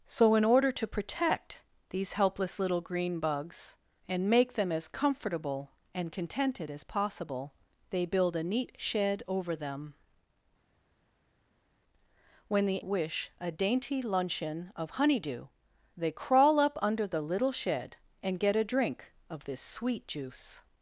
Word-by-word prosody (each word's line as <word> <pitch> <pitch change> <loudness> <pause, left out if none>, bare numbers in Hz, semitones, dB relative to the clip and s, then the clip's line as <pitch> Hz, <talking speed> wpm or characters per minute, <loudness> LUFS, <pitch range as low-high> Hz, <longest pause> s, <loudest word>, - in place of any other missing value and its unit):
So 225 -1 +6
in 220 - +6
order 260 +5 +6
to 235 -3 -2
protect 215 +14 -1 0.3
these 190 +1 -2
helpless 195 -2 +1
little 185 -3 +1
green 175 0 -3
bugs, 155 +1 -4 0.3
and 185 +2 0
make 245 +2 +6
them 200 -6 0
as 160 0 -2
comfortable 165 - -2 0.2
and 175 -3 -4
contented 185 - -2
as 145 0 -10
possible, 165 - -4 0.4
they 180 -2 0
build 180 -1 +1
a 165 - -1
neat 225 +9 -2
shed 200 -2 0
over 185 -3 -2
them. 145 -1 -8 2.5
When 200 -1 +3
the 190 -1 -1
wish 175 -5 -2
a 175 -1 -3
dainty 250 - 0
luncheon 180 -5 -2
of 160 -1 -6
honeydew 230 - +1 0.5
they 165 -2 -1
crawl 275 - +6
up 290 0 +3
under 215 +1 +1
the 170 -5 -2
little 190 - 0
shed 265 - -2 0.3
and 190 -2 -2
get 205 +1 +3
a 220 - +4
drink 250 +3 -1 0.2
of 155 -4 -11
this 135 -1 -6
sweet 240 -1 -4
juice. 135 -4 -8
190 Hz, 140 wpm, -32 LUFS, 165-220 Hz, 2.5 s, So